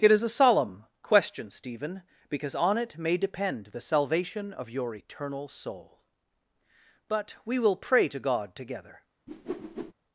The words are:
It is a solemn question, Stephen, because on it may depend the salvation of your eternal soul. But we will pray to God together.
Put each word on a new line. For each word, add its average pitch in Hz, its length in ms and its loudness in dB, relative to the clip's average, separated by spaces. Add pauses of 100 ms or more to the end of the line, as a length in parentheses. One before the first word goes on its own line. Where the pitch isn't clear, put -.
It 208 100 8
is 214 120 6
a 233 60 0
solemn 143 560 4 (180)
question, 147 480 2
Stephen, 143 500 -8 (260)
because 143 280 -4
on 185 240 2
it 233 180 -8
may 165 200 0
depend 180 500 -4
the - 200 -8
salvation 175 640 0
of 127 160 -10
your 120 280 -4
eternal 139 560 -8
soul. 92 500 -10 (1080)
But 214 340 -4
we 247 160 -2
will 208 160 4
pray 226 320 2
to 135 120 -6
God 113 360 -2
together. 113 460 -12 (1120)